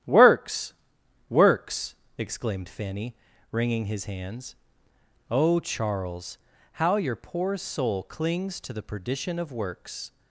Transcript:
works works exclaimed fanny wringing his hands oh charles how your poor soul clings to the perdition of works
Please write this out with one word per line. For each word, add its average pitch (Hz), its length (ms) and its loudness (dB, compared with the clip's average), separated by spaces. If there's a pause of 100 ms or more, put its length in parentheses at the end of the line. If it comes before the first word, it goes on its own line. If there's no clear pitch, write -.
works 185 680 6 (560)
works - 640 2 (220)
exclaimed 98 520 -6
fanny 104 460 -6 (360)
wringing 117 340 0
his 101 200 -4
hands 98 500 -8 (760)
oh 160 300 2
charles 95 800 -4 (360)
how 175 220 0
your 156 200 -2
poor 185 420 -4
soul 110 460 -2
clings 175 580 -4
to - 120 -12
the 104 80 -4
perdition 123 580 -6
of 165 120 -6
works - 600 -6 (200)